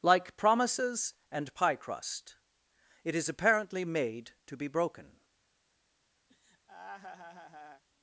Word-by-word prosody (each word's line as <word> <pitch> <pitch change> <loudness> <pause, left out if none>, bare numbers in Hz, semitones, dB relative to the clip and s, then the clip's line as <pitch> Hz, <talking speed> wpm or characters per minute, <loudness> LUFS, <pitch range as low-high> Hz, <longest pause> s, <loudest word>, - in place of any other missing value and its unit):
Like 180 +1 +5
promises 240 +2 +3 0.2
and 145 -3 -6
pie - - +3
crust - - -8 0.7
it 165 0 -3
is 165 -2 +1
apparently 195 +2 +3
made 120 -9 -3
to - - -13
be 145 +1 -6
broken. 165 +2 -3
170 Hz, 90 wpm, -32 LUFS, 150-215 Hz, 0.7 s, Like